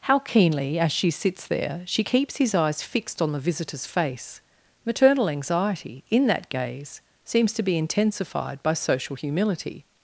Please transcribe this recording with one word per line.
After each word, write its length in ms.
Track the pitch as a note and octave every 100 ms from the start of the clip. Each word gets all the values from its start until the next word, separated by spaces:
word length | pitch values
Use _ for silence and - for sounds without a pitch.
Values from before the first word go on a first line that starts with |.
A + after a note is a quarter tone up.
How 180 | - C#4
keenly, 600 | - A3+ F3 D3 C#3 E3
as 120 | E3
she 200 | - F3+
sits 340 | - F#3+ -
there, 380 | - - - D#3+
she 180 | F3+ -
keeps 360 | G#3 B3 C#4 -
his 160 | B3
eyes 280 | F#3 D#3 D3+
fixed 400 | - A#3 - -
on 100 | D#3
the 80 | D3
visitor's 460 | C#3+ D#3 - C3 -
face! 540 | - D#3 B2 - - _ _ _ _ A3
Maternal 420 | A#3 C4+ C#4 F#3+
anxiety, 760 | D3 C#3 F3 G3+ F#3 - B2+ _
in 160 | A#3 C4+
that 220 | - -
gaze, 520 | C3 B2 C3 C#3+ - _ _
seems 260 | - A#3 A3+
to 100 | -
be 140 | F#3+ E3+
intensified 840 | D#3 - G#3+ - F#3 C#3 C3 C3+
by 120 | -
social 420 | D#3+ - C3+ -
humility. 720 | C#3 D3 D3+ G#3+ E3+ - - _ _